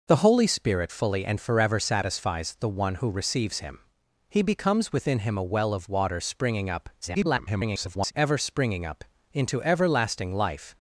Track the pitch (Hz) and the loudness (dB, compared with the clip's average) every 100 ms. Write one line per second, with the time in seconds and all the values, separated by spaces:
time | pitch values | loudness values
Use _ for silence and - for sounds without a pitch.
0 | - 156 214 247 226 - 120 92 85 - | 4 6 6 6 4 2 0 0 -2 -2
1 | 110 98 95 104 - 113 110 107 - 107 | 0 0 0 -4 0 2 4 2 0 0
2 | 92 - 101 82 82 - 113 98 98 92 | 0 -2 -2 -2 -6 -6 -6 -2 -2 -2
3 | 120 95 - 135 107 - 76 65 _ _ | -2 -2 -2 -2 -2 -4 -10 -14 _ _
4 | _ _ _ 208 202 208 196 214 214 135 | _ _ _ 0 0 0 2 2 0 -2
5 | - 127 107 101 90 107 110 101 87 98 | 0 0 0 -2 0 0 0 -2 -2 0
6 | 95 87 - - 123 110 95 87 - _ | 0 -2 -6 -2 -2 0 -2 -4 -8 _
7 | - 175 175 127 92 104 110 98 98 95 | -6 -2 0 0 0 -2 0 -4 -6 -4
8 | 98 - 147 143 - - 123 92 82 73 | -2 0 0 0 -2 0 0 -2 -6 -10
9 | - _ _ 143 127 127 156 170 180 135 | -16 _ _ -4 -2 0 0 2 4 2
10 | 113 - 90 98 101 73 - - _ | 0 -4 -4 0 -2 -2 -12 -20 _